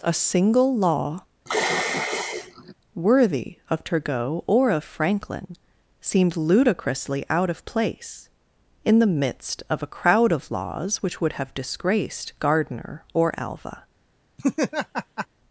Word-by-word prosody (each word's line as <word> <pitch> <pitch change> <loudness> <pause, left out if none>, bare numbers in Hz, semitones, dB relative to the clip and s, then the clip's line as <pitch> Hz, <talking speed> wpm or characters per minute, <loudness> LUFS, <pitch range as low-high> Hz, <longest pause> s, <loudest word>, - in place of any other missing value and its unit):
A 170 - +1
single 225 +11 +4
law, 170 -4 0 1.7
worthy 190 - +3
of 160 -1 -2
Turgot 150 -2 -2
or 245 +2 +5
of 155 - 0
Franklin, 185 +2 -3 0.4
seemed 180 -3 +2
ludicrously 155 - +2
out 175 +3 +2
of 170 - -5
place 245 - -4 0.6
in 220 +1 +6
the 230 - +6
midst 140 - -2
of - - -1
a - - -12
crowd 220 +6 +4
of 150 -5 -2
laws 195 +5 -3
which 180 -3 -4
would 160 -3 0
have 135 -1 -7
disgraced 180 +9 -2
Gardiner 150 0 -1
or 165 0 +3
Alva. - - -9
175 Hz, 110 wpm, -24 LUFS, 155-210 Hz, 1.7 s, in